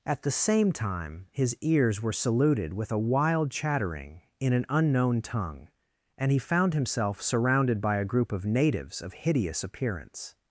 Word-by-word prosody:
At 145 Hz, -2 st, -3 dB
the 145 Hz, -, 0 dB
same 215 Hz, +7 st, +3 dB
time 90 Hz, -, -6 dB
his 130 Hz, -3 st, -1 dB
ears 130 Hz, -10 st, +2 dB
were 110 Hz, -1 st, -2 dB
saluted 120 Hz, -, +2 dB
with 110 Hz, +2 st, -6 dB
a 110 Hz, -, 0 dB
wild 140 Hz, +7 st, +2 dB
chattering 90 Hz, -, -4 dB, 0.2 s
in 130 Hz, -1 st, +1 dB
an 125 Hz, 0 st, +2 dB
unknown 130 Hz, -5 st, +2 dB
tongue, 95 Hz, -, -7 dB, 0.5 s
and 135 Hz, +1 st, 0 dB
he 140 Hz, -, +4 dB
found 175 Hz, +7 st, +1 dB
himself 115 Hz, -8 st, -1 dB
surrounded 125 Hz, -1 st, +2 dB
by 105 Hz, 0 st, 0 dB
a 100 Hz, 0 st, -3 dB
group 120 Hz, -1 st, +1 dB
of 100 Hz, -3 st, -4 dB
natives 115 Hz, -, 0 dB
of 95 Hz, -, -10 dB
hideous 125 Hz, -, -1 dB
appearance. -, -, -7 dB
120 Hz, 165 wpm, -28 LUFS, 100-145 Hz, 0.5 s, he